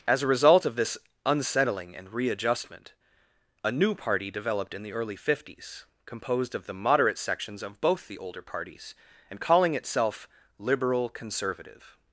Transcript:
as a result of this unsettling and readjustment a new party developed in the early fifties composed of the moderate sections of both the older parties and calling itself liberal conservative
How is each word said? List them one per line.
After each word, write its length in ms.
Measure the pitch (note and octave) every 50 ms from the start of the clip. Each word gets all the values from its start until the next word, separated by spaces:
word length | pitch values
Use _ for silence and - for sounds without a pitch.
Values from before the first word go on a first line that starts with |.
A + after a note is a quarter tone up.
| _
as 160 | - B2+ B2+ C#3
a 40 |
result 380 | C3 C3+ A#2+ C#3+ D3 E3+ F#3 -
of 100 | C3+ A#2
this 220 | A#2+ A2+ - - - _ _ _ _ _
unsettling 680 | C3 D3 D3 B2+ - - C3+ C3+ B2 G#2 F#2+ F2 F2+ F2
and 180 | - F#2+ F#2 G#2
readjustment 800 | A#2+ B2+ B2 G#2 G2 A2 A#2 A#2+ - - - F2 - - - _ _ _ _ _ _ _ _ _ _ _ _ _ _ -
a 80 | G#2+
new 220 | A#2+ C#3 F#3 A3 G3+
party 380 | - - A#2 G#2 F#2 G2 G2
developed 420 | F#2+ G#2+ G#2 A2+ G#2+ G2+ G2 - -
in 80 | G2
the 120 | G#2 G#2+ F#2
early 220 | A#2 A#2 G#2+ G2+
fifties 680 | F#2 - D3 D3 - - - - - - - - - - _ _ _ _
composed 480 | - - A2+ - - B2 B2+ B2+ A#2 -
of 100 | G#2 F2+
the 80 | - F#2+
moderate 460 | F#2+ G2+ A#2+ C#3+ D3 C3 A2 G2 -
sections 420 | - - F#2 - - - G#2 G2+
of 180 | A2 G2+ G#2+ _
both 280 | - D#3+ F#3 E3+ -
the 100 | - G#2
older 240 | - F#2 F#2 F2 F#2
parties 540 | F2 - - F2 F2 F2+ - - - - - _ - - - - _ _
and 120 | F#2+ G#2
calling 340 | - - E3 F3+ F#3 E3+ D3+
itself 540 | C3 - - - B2+ A#2 G#2+ G#2 - - _ _ _ _ _ _
liberal 520 | _ G2+ A#2+ C#3 B2+ B2+ B2+ B2+ B2 B2 A2+
conservative 880 | _ - - G#2+ G2+ - G#2 F#2+ F2+ - - - A1 - - - - _ _ _